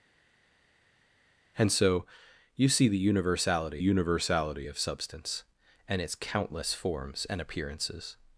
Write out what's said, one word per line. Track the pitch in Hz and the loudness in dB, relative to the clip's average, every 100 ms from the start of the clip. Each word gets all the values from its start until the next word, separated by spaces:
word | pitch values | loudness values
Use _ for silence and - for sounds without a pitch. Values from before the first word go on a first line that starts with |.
| _ _ _ _ _ _ _ _ _ _ _ _ _ _ _ - | _ _ _ _ _ _ _ _ _ _ _ _ _ _ _ 0
And | 107 | 2
so | - 98 90 - - - - _ | 4 4 2 -2 -20 -20 -20 _
you | - 135 | 2 2
see | - 127 | 6 4
the | 98 | 4
universality | 98 101 87 87 - 85 78 73 | 4 4 2 0 2 0 -2 0
universality | 92 95 85 85 - 85 78 73 69 | 4 4 4 0 2 0 0 -6 -8
of | - | -6
Substance | - 71 - 80 - - - _ _ _ - | -6 -4 -10 -10 -10 -10 -12 _ _ _ -4
and | 95 | -4
its | 85 | -4
countless | - - 104 - 82 - | -6 -4 -4 -2 -4 -4
forms | - 95 76 69 69 - | -4 -4 -4 -6 -8 -6
and | 95 | -6
appearances. | 78 - 73 76 - 85 - - - | -6 -6 -6 -6 -8 -8 -14 -18 -20